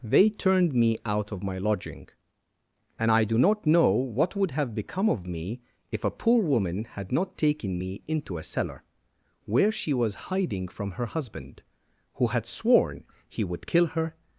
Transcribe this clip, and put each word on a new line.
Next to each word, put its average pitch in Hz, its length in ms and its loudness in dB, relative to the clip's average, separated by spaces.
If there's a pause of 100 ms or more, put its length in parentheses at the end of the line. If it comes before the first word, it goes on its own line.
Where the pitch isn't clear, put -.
They 151 260 4
turned 185 440 2
me 117 300 4
out 104 280 -2
of 98 120 -6
my 95 140 -2
lodging; 92 500 -2 (920)
and 113 140 2
I 110 140 4
do 113 120 0
not 202 280 2
know 156 260 6
what 127 420 0
would 196 180 -2
have 127 220 -2
become 185 360 -2
of 92 180 -2
me 90 320 -4 (320)
if 104 140 -4
a 98 60 2
poor 233 300 2
woman 110 440 0
had 101 260 -8
not 175 240 -2
taken 107 460 0
me 92 280 -6
into 147 300 -4
a 78 60 -4
cellar, 82 400 -4 (640)
where 147 240 2
she 156 240 -2
was 113 340 -2
hiding 117 400 -2
from 101 240 -6
her 120 140 -4
husband, 95 560 -8 (520)
who 123 120 2
had 113 180 -2
sworn 87 600 2 (220)
he - 160 -4
would 87 240 -4
kill 170 200 2
her. 160 280 -4 (240)